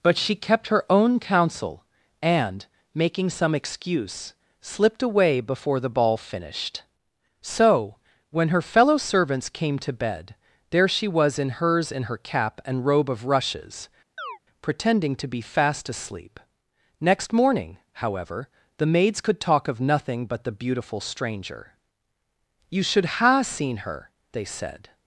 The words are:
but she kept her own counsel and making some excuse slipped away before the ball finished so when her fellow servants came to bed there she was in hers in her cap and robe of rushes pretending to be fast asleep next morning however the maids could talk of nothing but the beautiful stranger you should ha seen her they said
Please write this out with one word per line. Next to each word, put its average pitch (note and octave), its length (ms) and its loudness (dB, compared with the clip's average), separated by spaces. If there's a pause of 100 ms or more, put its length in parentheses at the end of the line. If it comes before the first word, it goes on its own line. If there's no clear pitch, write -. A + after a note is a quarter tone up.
but F3 140 4
she - 180 -2
kept - 320 0
her G#3+ 220 0
own A3+ 300 4
counsel E3+ 640 0 (380)
and B2 440 -2 (280)
making E3+ 360 -2
some D#3+ 260 0
excuse - 800 -6 (280)
slipped - 420 0
away F#3+ 380 2
before C3+ 380 -2
the B2 100 -4
ball A2+ 280 2
finished - 640 -10 (580)
so D3 580 2 (340)
when E3 160 0
her E3+ 140 2
fellow C#4 340 4
servants C#3+ 540 0
came C#3+ 300 -2
to C3+ 140 -6
bed G2+ 420 -6 (340)
there F3+ 180 4
she G#3 200 -2
was D3+ 300 2
in C3+ 120 0
hers E3 420 0
in C3+ 120 -4
her A2+ 140 -6
cap - 460 -4
and C3 220 -4
robe C#3+ 240 4
of A#2+ 160 -6
rushes - 640 -2 (720)
pretending E3 540 0
to - 120 -8
be A#2+ 140 -6
fast D3 480 0
asleep F#2+ 500 -12 (600)
next F3+ 320 2
morning A3 460 2 (160)
however G2 560 -6 (280)
the - 80 0
maids F3+ 360 2
could G3+ 180 0
talk D3+ 280 2
of A#2+ 120 -4
nothing C3 460 0
but A2 180 -6
the A#2+ 80 -4
beautiful A#2+ 480 -4
stranger F#2+ 760 -8 (920)
you F#3 140 -2
should F3+ 380 0
ha B3+ 220 6
seen C3 340 -4
her E2+ 340 -10 (220)
they G#2+ 120 -6
said - 440 -12 (180)